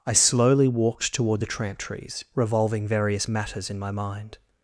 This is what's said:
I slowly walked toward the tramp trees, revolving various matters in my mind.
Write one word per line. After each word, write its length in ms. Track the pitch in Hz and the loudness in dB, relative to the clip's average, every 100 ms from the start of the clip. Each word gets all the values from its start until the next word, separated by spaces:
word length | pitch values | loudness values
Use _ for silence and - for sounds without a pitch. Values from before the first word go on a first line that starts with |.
I 80 | - | 2
slowly 540 | 110 - 123 120 139 135 | 4 4 6 6 6 4
walked 460 | 117 113 - - | 4 0 0 -4
toward 280 | - 113 107 | 0 0 0
the 60 | 113 | -2
tramp 340 | - 104 98 | -4 -6 -6
trees, 460 | - - - - - | -10 -10 -10 -14 -6
revolving 520 | - 113 110 110 110 104 | -2 0 2 2 0 0
various 420 | 110 104 101 - | 0 2 0 -2
matters 440 | 110 104 101 95 | -2 -4 -8 -8
in 80 | 101 | -6
my 120 | 98 | -6
mind. 480 | 101 101 101 107 - _ _ | -4 -6 -8 -12 -18 _ _